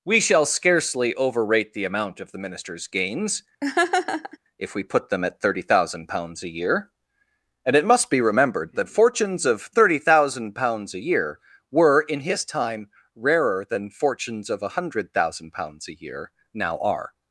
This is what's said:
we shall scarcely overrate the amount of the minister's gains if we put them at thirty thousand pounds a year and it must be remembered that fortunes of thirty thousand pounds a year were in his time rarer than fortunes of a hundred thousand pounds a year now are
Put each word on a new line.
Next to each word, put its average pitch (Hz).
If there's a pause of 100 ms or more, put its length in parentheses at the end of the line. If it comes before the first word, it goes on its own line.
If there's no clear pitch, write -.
we 220
shall 165
scarcely 147
overrate 110
the 104
amount 95
of 95
the 98
minister's 92
gains 107 (1160)
if -
we 101
put -
them 92
at -
thirty 92
thousand 87
pounds 87
a 90
year 92 (760)
and 131
it 151
must 240
be 135
remembered 107
that 98
fortunes 208
of 110
thirty 196
thousand 135
pounds 113
a 92
year 104 (300)
were 147
in 151
his 185
time 113 (260)
rarer 117
than 101
fortunes 117
of 101
a 98
hundred 143
thousand 82
pounds 78
a 80
year 71 (240)
now 87
are 98 (180)